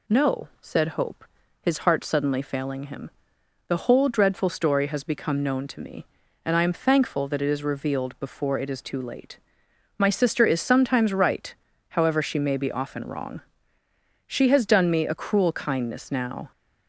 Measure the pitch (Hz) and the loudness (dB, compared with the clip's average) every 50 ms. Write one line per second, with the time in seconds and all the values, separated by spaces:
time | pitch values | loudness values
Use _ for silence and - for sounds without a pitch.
0 | _ _ 208 254 302 254 - - - - _ _ - - - 160 156 160 - - | _ _ 2 4 4 2 0 -2 -8 -14 _ _ -20 -2 0 0 0 2 -2 -4
1 | 143 - - _ - _ _ _ _ _ _ _ _ 180 156 - - 180 165 - | -4 -4 -6 _ -20 _ _ _ _ _ _ _ _ -2 -2 2 2 2 2 2
2 | - - - 147 147 139 135 131 139 - - 131 131 135 135 135 139 139 139 - | 0 0 0 0 2 0 -2 -2 -4 -4 -6 -6 -4 -6 -6 -8 -8 -10 -10 -12
3 | - 165 _ _ _ _ _ _ _ _ _ _ _ _ 175 170 - - 247 262 | -12 -14 _ _ _ _ _ _ _ _ _ _ _ _ -4 -2 4 4 4 6
4 | 277 269 - - 202 196 190 - - 175 - - - 151 143 139 139 143 156 143 | 4 2 4 4 4 4 2 0 -2 -2 -2 0 0 2 2 2 0 0 -4 -6
5 | - - 151 - - 156 143 143 143 139 135 131 139 143 - - - - - - | -4 -4 -6 -4 -2 -2 -2 0 0 -2 -2 -4 -6 -8 -10 -12 -12 -12 -12 -14
6 | - _ _ _ _ _ _ _ _ 165 165 170 170 175 175 - - 254 269 277 | -16 _ _ _ _ _ _ _ _ 0 0 2 2 0 -2 0 2 4 4 4
7 | 254 - - 143 139 139 147 135 143 143 147 143 147 147 143 139 - 151 139 131 | 2 2 -2 -4 -2 -2 -2 -2 0 0 0 0 -2 -4 -4 -2 -2 -2 -2 0
8 | 127 131 - _ 139 131 - - 147 139 139 117 135 139 135 131 _ - - 131 | -2 -4 -6 _ -10 -10 -6 -4 -2 -2 -2 -2 -2 -4 -6 -8 _ -8 -8 -6
9 | 127 120 - - - _ - _ _ _ _ _ _ _ _ _ _ _ _ - | -6 -8 -10 -12 -14 _ -20 _ _ _ _ _ _ _ _ _ _ _ _ 0
10 | 196 196 - - 254 233 - - 233 - 165 175 - - 254 262 262 - 254 233 | 0 0 2 2 0 0 4 2 4 4 4 0 2 2 4 4 4 2 2 2
11 | 220 208 196 190 185 143 110 - - - - _ _ _ _ _ _ _ - 170 | 2 0 2 2 0 0 0 -4 -8 -16 -18 _ _ _ _ _ _ _ -2 0
12 | 160 165 151 156 151 - - 147 143 143 139 135 139 127 - 117 135 - - 120 | 2 2 2 0 -2 -2 -4 -2 -2 0 -2 -2 -2 -4 -2 -4 -6 -6 -8 -10
13 | 120 - 104 - - - - - - _ _ _ _ _ _ _ _ _ _ _ | -10 -8 -8 -8 -10 -10 -12 -14 -16 _ _ _ _ _ _ _ _ _ _ _
14 | _ _ _ _ _ _ - - 269 247 269 285 214 - 214 196 180 175 170 160 | _ _ _ _ _ _ 0 2 4 4 4 4 4 4 4 4 6 4 2 0
15 | 156 - 175 - - - - 208 190 170 160 - - 151 135 131 123 117 - - | 0 -2 -4 -8 -4 0 2 2 2 2 0 -2 -4 -2 -2 -2 -2 -4 -6 -10
16 | - - 143 131 123 123 - - - - _ _ _ _ _ _ _ | -8 -6 -4 -4 -4 -4 -6 -8 -10 -12 _ _ _ _ _ _ _